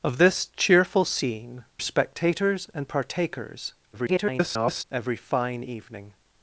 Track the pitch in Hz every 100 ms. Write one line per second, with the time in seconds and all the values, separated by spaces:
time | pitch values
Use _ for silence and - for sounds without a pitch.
0 | 151 127 180 - - - - 175 180 190
1 | 165 - 131 110 120 123 - - - -
2 | 131 - 170 170 196 190 - 160 139 143
3 | 127 - 170 - 110 - - _ _ 107
4 | 120 180 208 131 180 113 113 - - 127
5 | 117 117 - 131 123 123 123 117 - 107
6 | 101 _ _ _